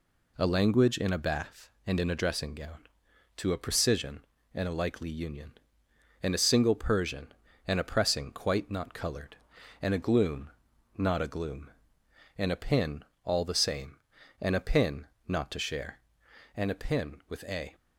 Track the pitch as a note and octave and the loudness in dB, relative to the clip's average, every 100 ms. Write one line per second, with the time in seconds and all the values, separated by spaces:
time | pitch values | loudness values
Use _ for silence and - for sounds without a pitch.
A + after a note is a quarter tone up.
0 | _ _ _ - F2 F#2 G#2 A#2 B2 - | _ _ _ 0 2 4 6 6 4 4
1 | G2 F2+ D#2+ D2+ - - - _ - F2+ | 0 0 0 -2 -6 -14 -20 _ -2 0
2 | F2 E2 F2 - D2+ D2 D2+ D#2+ - _ | 2 2 0 0 -6 -8 -12 -14 -20 _
3 | _ _ _ - G2 E2+ - - - G#2 | _ _ _ -4 -2 0 0 2 4 2
4 | C#2 D2 _ _ _ - F2+ E2 F2 - | 0 -12 _ _ _ -4 -2 0 -2 -4
5 | E2+ D#2 E2 C#2+ D2 - _ _ _ _ | -8 -6 -6 -8 -14 -20 _ _ _ _
6 | _ _ F#2+ F2 - A#2+ A#2 G#2+ - G#2 | _ _ -2 0 4 4 4 2 2 2
7 | E2+ C#2 C#2 - _ _ - F#2 - - | 2 -6 -12 -20 _ _ -2 -2 2 2
8 | G#2 - C#2 - G2+ G2 - G2 E2 - | 2 0 -6 -6 -2 -2 -2 -8 -6 -6
9 | F2 C#2+ D2+ - _ - - - G2 G2 | -6 -6 -12 -20 _ -20 -20 -4 0 0
10 | - A#2 F#2 C#2 C#2 - _ _ _ - | 4 4 4 -2 -10 -20 _ _ _ -2
11 | F#2+ E2+ D#2 D#2+ D#2+ C#2 D2+ _ _ _ | 0 2 -2 -4 -6 -8 -14 _ _ _
12 | _ _ - - F#2+ F2 - C#3 E2 D2 | _ _ -18 -4 -2 -2 2 2 2 -6
13 | - _ - F2 E2+ F2 - D2 C#2+ - | -14 _ -2 0 0 0 0 -2 -10 -18
14 | _ _ - _ F#2 F#2 - D#3 F#2 C#2+ | _ _ -20 _ 0 0 4 4 2 -2
15 | D#2 _ - F2+ D2+ F2 - D2 - - | -14 _ -4 -4 -2 -6 -6 -6 -6 -14
16 | _ _ _ - - - G2 F#2+ - D3+ | _ _ _ -20 -14 -4 -4 -2 -2 -2
17 | D2+ D2 _ - F2+ F#2 C#2 - _ | -4 -12 _ -10 -6 -6 -8 -14 _